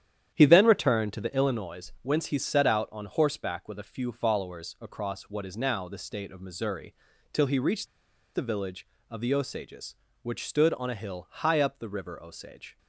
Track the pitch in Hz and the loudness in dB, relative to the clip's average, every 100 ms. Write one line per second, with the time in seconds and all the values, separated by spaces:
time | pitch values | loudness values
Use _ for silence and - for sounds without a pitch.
0 | _ _ _ - 143 170 226 208 139 113 | _ _ _ 6 10 10 10 6 4 2
1 | 107 104 104 135 139 117 92 87 - - | 0 -4 -4 0 0 0 -6 -10 -12 -10
2 | 131 156 - 143 - 143 135 107 107 107 | -2 -2 0 -4 2 2 4 2 0 -6
3 | 104 - 147 - 98 87 - 101 - - | -6 2 2 2 -6 -6 -8 -12 -10 -6
4 | 123 113 113 104 92 87 82 - 110 - | -6 0 0 0 -2 -10 -12 -14 -14 -6
5 | 101 98 - 104 95 98 131 107 90 92 | -6 -6 -8 -8 -6 -4 -2 -2 -6 -10
6 | - 104 98 90 92 90 110 90 78 _ | -8 -8 -8 -12 -12 -4 -4 -4 -10 _
7 | _ _ _ - 139 135 139 214 - _ | _ _ _ 0 2 2 0 -2 -8 _
8 | _ _ _ - 117 104 95 92 - _ | _ _ _ -6 -2 -2 -4 -8 -18 _
9 | _ 113 120 139 135 82 69 - - - | _ -6 0 0 -2 -8 -10 -14 -16 -18
10 | _ _ 120 117 - - 160 151 123 110 | _ _ -6 -6 -2 4 4 2 -4 -4
11 | 104 95 - - 160 160 139 _ 110 98 | -6 -8 -10 -2 2 2 2 _ -6 -6
12 | 90 82 82 - - - - _ | -6 -12 -12 -14 -16 -16 -18 _